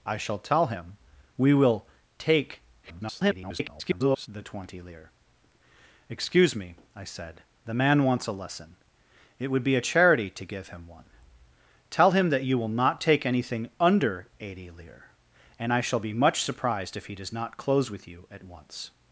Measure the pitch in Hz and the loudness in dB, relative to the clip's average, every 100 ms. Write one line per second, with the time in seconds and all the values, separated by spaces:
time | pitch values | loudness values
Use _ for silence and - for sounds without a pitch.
0 | - 107 - 104 - 151 156 98 87 101 | -6 -6 -4 -6 0 2 2 -2 -10 -20
1 | _ - _ - 131 143 131 107 - _ | _ -20 _ 2 4 6 6 2 -6 _
2 | _ _ - 160 120 - _ _ - 85 | _ _ 2 2 0 -16 _ _ -20 -12
3 | 110 - 202 92 92 87 - - - 90 | -12 -2 -2 -2 -8 -8 -8 -8 -6 -2
4 | 135 135 - 104 101 104 90 90 87 82 | 0 0 -4 -14 -12 -12 -12 -14 -14 -18
5 | 78 _ _ _ _ _ _ _ _ _ | -20 _ _ _ _ _ _ _ _ _
6 | _ - - 180 175 110 90 87 _ 104 | _ -10 0 4 4 2 -10 -16 _ -16
7 | 98 - 82 82 _ _ - 120 135 147 | -14 -12 -14 -14 _ _ -6 0 2 4
8 | 135 123 - 98 90 - 82 90 _ _ | 4 0 -2 -8 -10 -14 -18 -20 _ _
9 | _ _ _ _ 131 131 127 131 - 165 | _ _ _ _ -2 0 2 2 2 4
10 | 180 139 98 - 95 98 92 87 85 80 | 6 6 0 -8 -10 -10 -12 -16 -16 -20
11 | - - - - _ _ _ _ _ - | -20 -20 -20 -20 _ _ _ _ _ 4
12 | 180 185 180 135 131 127 113 113 131 156 | 6 6 4 2 2 0 0 2 2 2
13 | 165 151 127 123 - 117 117 _ 175 202 | 2 4 4 0 -2 -6 -6 _ 4 4
14 | 127 92 - _ 107 92 90 82 80 57 | 2 -2 -14 _ -12 -12 -14 -16 -20 -20
15 | - _ _ _ _ _ 117 120 - 120 | -20 _ _ _ _ _ 0 0 2 -2
16 | 107 110 147 - - 131 127 104 92 101 | -2 2 2 2 -6 -2 -2 -2 -6 -10
17 | - 98 95 113 117 - - 139 117 101 | -12 -12 -10 -8 -10 -6 0 2 0 -8
18 | - 87 - 101 92 82 73 - - _ | -12 -20 -18 -20 -18 -20 -18 -16 -16 _
19 | _ | _